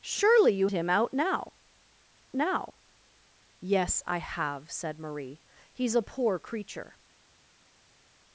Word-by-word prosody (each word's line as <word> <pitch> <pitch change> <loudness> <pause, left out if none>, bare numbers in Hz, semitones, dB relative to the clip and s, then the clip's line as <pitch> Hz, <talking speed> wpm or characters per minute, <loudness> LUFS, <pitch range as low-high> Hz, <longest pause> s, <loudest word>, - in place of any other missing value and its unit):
"Surely 435 +1 +6
you 195 -1 +2
him 175 -2 -2
out 215 +8 +3
now 300 +8 -1 0.8
now." 300 +8 -1 0.8
"Yes, 185 -1 +1
I 175 - -1
have," 145 -2 -5
said 155 -2 -6
Marie. 150 -2 -10 0.3
"He's 245 -3 -1
a 240 - +4
poor 225 -5 -1
creature." 220 -3 -10
195 Hz, 110 wpm, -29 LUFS, 160-250 Hz, 0.8 s, Surely